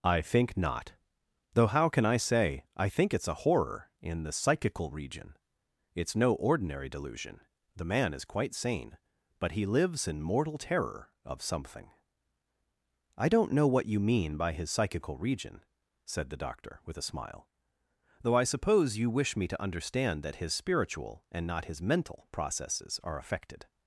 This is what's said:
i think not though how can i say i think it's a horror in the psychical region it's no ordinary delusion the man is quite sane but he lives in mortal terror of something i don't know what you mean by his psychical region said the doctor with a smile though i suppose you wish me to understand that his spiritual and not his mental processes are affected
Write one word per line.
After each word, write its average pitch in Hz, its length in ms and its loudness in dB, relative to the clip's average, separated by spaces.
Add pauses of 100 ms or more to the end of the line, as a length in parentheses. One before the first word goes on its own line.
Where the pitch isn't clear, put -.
i 87 180 6
think 120 360 2
not 73 380 -2 (580)
though 117 140 8
how 147 200 4
can 131 180 4
i 117 120 4
say 101 480 2 (100)
i 95 140 0
think 185 240 2
it's - 160 -2
a 80 160 -6
horror 95 560 2
in 82 240 -4
the 76 80 -6
psychical 110 580 0
region 71 440 -10 (600)
it's 85 220 -4
no 117 200 4
ordinary 110 520 0
delusion 69 540 -10 (340)
the 87 80 -6
man 90 300 0
is - 220 -10
quite 113 180 -2
sane 101 420 -4 (440)
but 85 120 -2
he 101 140 0
lives 151 420 0
in 76 140 -4
mortal 139 340 0
terror 143 600 -4 (100)
of 67 180 -8
something - 480 -8 (1300)
i 135 100 2
don't 220 220 6
know 147 160 4
what 127 200 4
you 107 120 2
mean 101 380 2
by 82 160 0
his 80 180 -4
psychical 85 460 -2
region - 480 -4 (400)
said 67 260 -6
the 71 120 -8
doctor - 420 -10
with - 120 -10
a - 120 -8
smile - 400 -10 (760)
though 120 140 4
i 123 80 6
suppose 143 540 2
you 117 120 2
wish 135 260 0
me 92 120 0
to - 140 -4
understand 90 600 -2
that 73 140 -6
his 82 180 -4
spiritual 80 760 -4
and 85 120 -4
not 82 200 -4
his 82 180 -8
mental 147 480 -2
processes - 720 -6
are 78 160 -6
affected - 480 -10 (220)